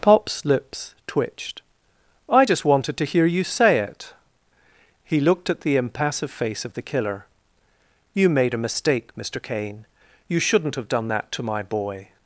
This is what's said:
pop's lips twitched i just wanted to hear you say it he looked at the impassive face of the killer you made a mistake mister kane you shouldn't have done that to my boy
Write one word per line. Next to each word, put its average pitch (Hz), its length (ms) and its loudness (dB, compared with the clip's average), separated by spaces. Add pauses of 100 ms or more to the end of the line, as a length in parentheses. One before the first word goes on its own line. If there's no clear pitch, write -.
pop's - 440 4
lips - 500 -2 (100)
twitched - 560 -6 (640)
i 262 200 4
just 185 200 0
wanted 139 340 2
to 156 80 -2
hear 165 200 2
you 175 180 0
say 190 360 2
it - 340 -8 (960)
he 156 120 0
looked 175 300 2
at 165 120 -4
the 143 140 0
impassive 139 540 -2
face 110 340 -6
of 117 120 -10
the 120 80 -8
killer 104 420 -4 (880)
you 190 160 4
made 127 240 2
a 113 100 -4
mistake 123 520 -2
mister - 240 -10
kane 107 460 -8 (420)
you 170 100 -2
shouldn't 156 380 0
have 113 120 -6
done 113 220 -2
that 107 220 -4
to - 120 -8
my 107 200 -4
boy 101 460 -6 (160)